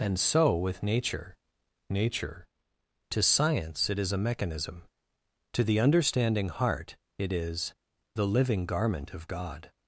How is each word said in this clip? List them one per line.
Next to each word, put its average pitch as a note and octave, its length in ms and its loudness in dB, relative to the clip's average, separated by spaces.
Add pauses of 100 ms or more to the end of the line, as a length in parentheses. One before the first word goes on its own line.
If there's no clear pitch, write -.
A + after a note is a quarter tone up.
And G2 180 0
so D3 380 4
with F#2 240 -2
Nature - 560 -2 (520)
Nature; G2 600 -2 (640)
to G#2+ 100 0
science A2+ 680 2
it G2+ 120 0
is F#2+ 120 0
a F#2+ 60 0
mechanism, F2 640 -2 (680)
to B2 120 0
the G#2+ 160 4
understanding A#2+ 680 2
heart F2+ 480 -4 (240)
it F#2 120 -2
is E2+ 400 -4 (440)
"the G#2 100 2
living G#2 400 2
garment F2 480 -2
of D#2+ 140 -10
God." D#2+ 420 -8 (180)